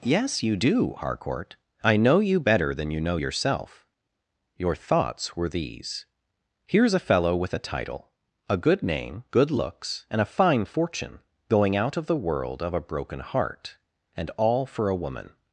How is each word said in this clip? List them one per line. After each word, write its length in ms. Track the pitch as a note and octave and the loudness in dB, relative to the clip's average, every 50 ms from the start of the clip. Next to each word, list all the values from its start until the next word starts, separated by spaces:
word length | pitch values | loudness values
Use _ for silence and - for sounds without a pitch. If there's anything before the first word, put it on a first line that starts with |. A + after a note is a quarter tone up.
| - | 2
"Yes, 380 | A#2 C#3+ G3+ C4 C4+ - - | 2 2 2 0 -2 -4 -2
you 140 | - A2+ G#2+ | -2 -2 0
do, 400 | F#2 F#2+ C#3 G#3+ B3+ A2+ D2 - | 2 2 2 2 2 0 -2 -4
Harcourt; 580 | - - C2 B1 - - C#2+ C2 C2 - _ - _ _ _ _ _ - | -6 -6 -6 -6 -6 -6 -6 -6 -6 -8 _ -18 _ _ _ _ _ 0
I 120 | A2+ A2 | 2 4
know 240 | G#2+ A2 B2 D3+ G3 | 6 6 6 4 4
you 200 | A3 G3 F#3+ F3+ | 4 2 0 2
better 340 | C3+ G#2+ A2 G2 D#2+ C#2+ C2+ | 4 4 4 4 2 0 0
than 160 | C#2 D2+ D2+ | -2 -2 -2
you 100 | D2+ D#2 | -2 -2
know 180 | D#2 E2+ F2 | 0 0 0
yourself. 720 | E2 C#2+ C2 - - - C3+ B2 D2 - - - _ _ _ _ _ _ _ _ _ _ _ _ _ _ _ _ | 0 -2 -4 -4 -2 -2 -2 -2 -2 -6 -12 -18 _ _ _ _ _ _ _ _ _ _ _ _ _ _ _ _
Your 180 | _ F2 F2 D#2+ | _ -2 -2 -2
thoughts 600 | - - - D#3 E3 - A#1 - - - - - | -2 0 0 2 2 2 -2 -4 -8 -10 -10 -4
were 140 | E2+ E2+ E2+ | -4 -4 -2
these: 560 | - F2 D#2 A#1+ A1+ - - - - - - _ _ _ _ _ _ _ _ _ _ _ _ | -2 -4 -6 -6 -10 -12 -12 -12 -12 -12 -14 _ _ _ _ _ _ _ _ _ _ _ _
Here's 280 | - - G#3 B3 A#3 | 2 4 4 4 4
a 120 | F#3+ F3 - | 2 0 2
fellow 300 | - G#2 F2+ E2+ E2+ F2+ | 2 2 4 4 2 2
with 180 | F2 F2+ F2+ | 0 0 -2
a 60 | - F2 | -4 -6
title, 540 | - - - C2+ A#1 - B1 - _ _ _ _ _ _ _ _ _ - | -6 -6 -6 -6 -6 -6 -10 -12 _ _ _ _ _ _ _ _ _ -4
a 80 | G#2 | -4
good 240 | F2+ - D#3 F#3 G3+ | 2 2 2 2 2
name, 440 | - F#2+ D#2 C#2 A#1+ A#1+ D2 A2 - _ | 0 -2 -2 -2 -4 -8 -12 -14 -14 _
good 180 | - A#2 C#3+ D3+ | 2 2 2 4
looks, 560 | D#3+ A2 C2 - - _ - - - - _ _ | 0 -2 -4 -4 -8 _ -12 -12 -12 -12 _ _
and 120 | - A2 | -2 -2
a 140 | G#2 - - | -2 0 2
fine 300 | - F#3+ F3+ D3 A#2 G2+ | 2 4 4 4 2 0
fortune, 520 | - - D#3 E3 E3 - - A#2+ - - - _ _ _ _ _ _ | -2 -2 -4 -4 -2 -4 -10 -10 -10 -12 -20 _ _ _ _ _ _
going 260 | A2+ G#2 G2+ G2 G2 | 4 4 6 4 4
out 220 | G2+ A2 C#3 - | 2 0 0 -2
of 100 | E3+ D#3 | -4 -2
the 80 | - E3+ | -2 -2
world 480 | D3 G2+ E2 D#2 C2+ B1+ B1 C2 C2 | -2 0 -2 -2 -2 -2 -6 -6 -6
of 100 | D#2+ F2 | -4 -2
a 80 | E2+ E2+ | -2 -4
broken 380 | E2 - E2 C#2+ C#2 - D2 C#2 | -4 -4 -6 -6 -6 -6 -10 -12
heart, 560 | C#2+ - - C3 F2+ - - _ - - - _ _ _ _ _ _ _ _ | -10 -4 -2 -2 -2 -2 -6 _ -18 -20 -20 _ _ _ _ _ _ _ _
and 160 | - E2+ - - | -8 -8 -6 -2
all 280 | - A2 A2 A#2+ C3 C#3 | 0 0 2 2 0 -4
for 220 | - - - G#2+ G2 | -6 -4 -2 0 0
a 60 | F#2+ | 0
woman!" 380 | F2+ E2+ C#2 B1+ A1+ G1+ - _ _ _ _ | -2 -4 -6 -8 -10 -12 -16 _ _ _ _